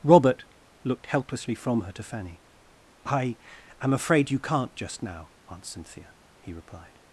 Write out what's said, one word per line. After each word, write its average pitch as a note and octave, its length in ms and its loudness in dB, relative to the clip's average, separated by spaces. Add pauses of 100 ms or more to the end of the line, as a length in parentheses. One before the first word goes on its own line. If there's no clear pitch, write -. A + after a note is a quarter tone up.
Robert C#3+ 420 8 (380)
looked B2+ 240 -4
helplessly B2 480 -4
from A#2+ 260 -2
her F#2 100 -10
to G#2 120 -14
Fanny. F2+ 380 -12 (640)
"I C3 320 -2 (440)
am C3+ 120 2
afraid C#3+ 380 2
you C3+ 80 -2
can't C#3 360 -2
just - 280 -10
now, E2 280 -12 (160)
Aunt F2 180 -16
Cynthia," - 480 -16 (260)
he - 140 -14
replied. - 460 -18 (140)